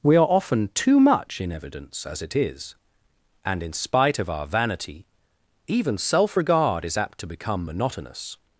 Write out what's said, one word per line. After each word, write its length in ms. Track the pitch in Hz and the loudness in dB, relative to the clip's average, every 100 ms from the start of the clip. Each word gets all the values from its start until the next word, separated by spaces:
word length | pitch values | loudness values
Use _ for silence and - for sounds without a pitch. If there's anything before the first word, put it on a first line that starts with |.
We 120 | 143 | 6
are 100 | 165 | 6
often 460 | 156 185 - 117 104 | 6 2 2 0 0
too 260 | - - 277 | 0 4 6
much 400 | 269 - - - | 6 6 -2 -6
in 120 | 90 | -6
evidence 560 | 80 73 71 67 - - | -6 -10 -12 -12 -12 -10
as 160 | 78 | -10
it 120 | 78 | -4
is, 400 | 139 107 67 - - _ _ _ _ _ _ | -2 -2 -6 -18 -18 _ _ _ _ _ _
and 180 | - 92 | -6 -4
in 120 | 82 | -6
spite 440 | - - 127 139 143 | -8 -2 2 2 0
of 120 | 87 | -4
our 160 | 78 73 | -6 -4
vanity 600 | 107 117 90 - 76 - _ _ _ _ _ - | -2 -2 -6 -10 -16 -20 _ _ _ _ _ -4
even 300 | 240 170 98 | -2 0 -2
self 400 | - 165 208 190 | 0 2 2 0
regard 500 | 165 165 143 87 85 | 2 2 2 0 -4
is 120 | 107 | -4
apt 200 | 101 - | -4 -6
to 80 | 80 | -12
become 400 | 82 - 98 | -8 -4 -4
monotonous. 720 | 82 85 127 - 65 - - - _ | -4 -2 -4 -4 -12 -14 -16 -16 _